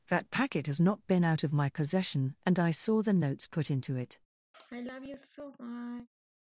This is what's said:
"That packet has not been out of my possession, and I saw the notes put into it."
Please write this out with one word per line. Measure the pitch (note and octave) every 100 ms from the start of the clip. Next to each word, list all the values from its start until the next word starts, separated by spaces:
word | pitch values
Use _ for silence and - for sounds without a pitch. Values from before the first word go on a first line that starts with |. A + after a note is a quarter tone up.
| _
"That | F3+ -
packet | - C4+ E3 C#3+
has | C#3+
not | E3+ - -
been | F#3
out | E3+ D#3+
of | D3+
my | D3 C#3+
possession, | - D3 F#3 F#3 C#3 C3 -
and | - F#3
I | E3+
saw | D#3 - A3
the | G#3+
notes | F#3+ C#3+ C#3 -
put | E3 C#3+
into | C3+ -
it." | B2+ A#2+ - _ _ _ - - A#3+ B3 C4 C4+ C4+ - - C#4+ B3 A#3+ A#3+ A#3+ A#3+ A#3+ _ _ _